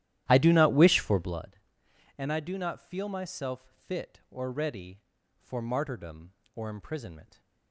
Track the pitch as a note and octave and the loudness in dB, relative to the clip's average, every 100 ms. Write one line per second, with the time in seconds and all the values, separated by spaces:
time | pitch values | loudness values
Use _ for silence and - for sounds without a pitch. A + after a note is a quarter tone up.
0 | _ _ - C3 D#3+ E3+ D#3 C3+ F3+ - | _ _ 4 6 8 6 6 8 6 6
1 | - G2 F2+ E2+ - _ _ _ _ _ | 0 0 0 -8 -10 _ _ _ _ _
2 | _ - C#3 D#3 D3+ F#3+ F3+ - _ F3+ | _ -10 -4 -4 -6 -6 -6 -8 _ -8
3 | G#3 F#3+ F#3 - C3+ B2+ _ _ _ F3+ | -6 -6 -8 -8 -8 -8 _ _ _ -6
4 | - _ _ B2+ C3 B2+ D#3 A#2+ F2+ F#2+ | -6 _ _ -8 -6 -4 -6 -6 -14 -18
5 | _ _ _ _ _ B2+ A#2 B2+ D3 A#2 | _ _ _ _ _ -6 -2 -4 -4 -6
6 | F2 D#2+ E2+ _ _ - G#2+ G#2 - D#3 | -10 -12 -18 _ _ -8 -8 -8 -8 -10
7 | A2 D#2 D#2 _ _ _ _ | -8 -14 -18 _ _ _ _